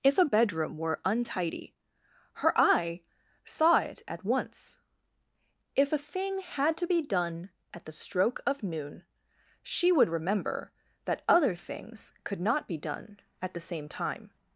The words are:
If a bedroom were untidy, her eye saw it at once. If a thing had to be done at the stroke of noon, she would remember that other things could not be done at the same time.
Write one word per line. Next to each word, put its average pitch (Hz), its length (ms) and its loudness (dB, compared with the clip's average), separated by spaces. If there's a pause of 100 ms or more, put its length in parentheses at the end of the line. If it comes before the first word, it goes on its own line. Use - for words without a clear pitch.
If 277 140 6
a 359 80 6
bedroom 175 540 2
were 160 280 -2
untidy, 196 680 -2 (600)
her - 220 2
eye 208 440 4 (420)
saw 320 360 4
it - 280 -4
at 170 160 -8
once. - 560 -4 (960)
If 277 160 2
a 302 60 0
thing 381 420 -6
had 320 380 -2
to 349 100 -2
be 339 160 0
done 175 480 -2 (240)
at 165 120 -12
the 156 60 -8
stroke 202 540 0
of 277 180 -2
noon, 160 420 -6 (580)
she - 280 2
would 269 180 6
remember 170 640 -2 (340)
that - 220 -2
other 302 280 4
things - 580 -10 (100)
could 170 180 -6
not 226 260 -2
be 160 100 -4
done 156 420 -8 (220)
at 185 120 -6
the 170 80 -6
same 151 280 -6
time. - 440 -8 (220)